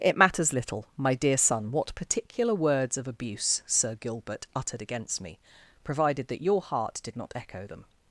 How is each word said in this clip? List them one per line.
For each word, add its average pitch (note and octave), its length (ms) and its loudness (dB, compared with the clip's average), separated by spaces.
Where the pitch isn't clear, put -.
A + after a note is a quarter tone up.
"It F3 160 4
matters F3+ 340 6
little, A#2+ 360 -4
my C3+ 160 4
dear C3+ 240 4
son, A2 340 2
what C#3+ 220 -2
particular A3+ 600 -2
words C#3+ 420 2
of C3+ 100 -6
abuse A#2 600 -2
Sir - 260 0
Gilbert A2+ 600 -8
uttered B2 260 -6
against A2+ 400 -6
me, - 180 -12
provided D3 460 0
that B2 120 -4
your F#3+ 200 2
heart - 420 -4
did A2+ 120 -12
not A#2 200 -8
echo G2+ 320 -10
them." - 180 -16